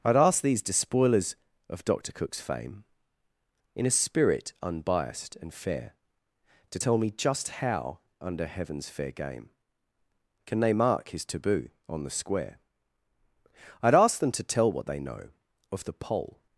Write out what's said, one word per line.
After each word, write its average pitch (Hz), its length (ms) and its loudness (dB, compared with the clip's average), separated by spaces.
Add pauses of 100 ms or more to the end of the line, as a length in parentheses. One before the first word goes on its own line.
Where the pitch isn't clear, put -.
I'd 117 120 4
ask 160 260 6
these 135 220 2
despoilers 120 720 2 (340)
of 87 160 -10
Doctor - 260 0
Cook's - 300 -6
fame 65 440 -8 (880)
(In 123 100 -2
a 127 60 2
spirit 113 600 2 (120)
unbiased 85 720 -2
and 80 180 -12
fair). 67 400 -6 (800)
To - 80 -8
tell 117 200 2
me 110 140 2
just - 380 -2
how, 85 500 -4 (220)
under 85 260 -4
heaven's 78 420 -6
fair 69 220 -6
game. 65 380 -10 (1000)
Can 110 140 0
they 113 120 4
mark 113 360 2
his - 160 -8
taboo 85 460 -2 (180)
"on 76 160 -6
the 67 100 -10
square." 85 440 -4 (1200)
I'd 131 180 8
ask 233 200 4
them 160 100 2
to - 120 -6
tell 113 280 2
what 69 160 -6
they 71 140 -6
know 57 300 -10 (420)
of 95 100 -8
the - 100 -8
pole. - 500 -6 (140)